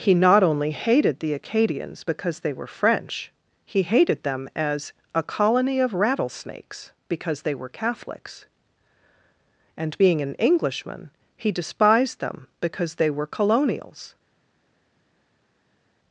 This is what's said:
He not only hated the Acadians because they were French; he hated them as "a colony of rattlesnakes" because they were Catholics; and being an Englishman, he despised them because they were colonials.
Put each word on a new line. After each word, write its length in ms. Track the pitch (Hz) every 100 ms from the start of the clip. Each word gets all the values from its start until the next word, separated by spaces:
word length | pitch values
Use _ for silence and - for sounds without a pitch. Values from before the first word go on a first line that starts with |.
He 140 | 208
not 260 | 180 185 208
only 300 | 180 147 151
hated 480 | 147 233 262 220 139
the 160 | 156
Acadians 680 | 143 - 220 226 151 76 -
because 360 | - 156 180 156
they 140 | 151
were 180 | 139 135
French; 640 | - 214 220 - - - _ _ _
he 180 | _ 196
hated 400 | 180 233 349 156
them 260 | 143 131 135
as 380 | - 151 147 - _ _
"a 100 | 160
colony 580 | - - 208 247 254 262
of 120 | 254
rattlesnakes" 1000 | 190 214 269 127 - - - - - - _ _
because 320 | 165 170 151
they 120 | 156
were 140 | 135 127
Catholics; 760 | - 220 233 - - - - - _ _ _ _ _ _ _ _ _ _ _ _
and 240 | - 160 -
being 240 | 190 160
an 140 | 139
Englishman, 760 | - 247 339 143 - - 55 147 _ _
he 160 | _ 214
despised 680 | 175 165 - 214 226 262 -
them 260 | - - 135 _
because 400 | 170 - 170 -
they 80 | 156
were 160 | 143
colonials. 880 | 151 - 208 233 285 160 - - - _ _ _ _ _ _ _ _ _ _ _ _ _ _ _ _ _ _ _ _